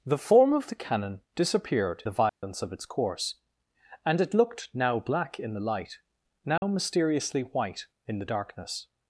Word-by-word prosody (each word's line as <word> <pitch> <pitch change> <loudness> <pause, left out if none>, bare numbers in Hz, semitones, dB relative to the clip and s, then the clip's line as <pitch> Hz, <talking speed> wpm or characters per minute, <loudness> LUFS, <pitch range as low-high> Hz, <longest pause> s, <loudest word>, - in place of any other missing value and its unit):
The 145 +2 +1
form 245 - +8
of 295 -2 +2
the 235 - -7
cannon 100 - -4
disappeared 180 +5 +1
the 110 -3 -6
violence 100 -3 0
of - - -6
its - - -9
course, - - -2 0.7
and 160 +3 +3
it 190 - +1
looked 235 +2 +3
now 125 -2 +2
black - - -2
in 110 -2 -6
the 100 - -6
light, 110 +1 -4 0.4
now 165 +6 +1
mysteriously 160 -7 +1
white 125 - -4 0.2
in 110 -2 -4
the 100 - -7
darkness. 100 -3 -6
135 Hz, 165 wpm, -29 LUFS, -, 0.7 s, form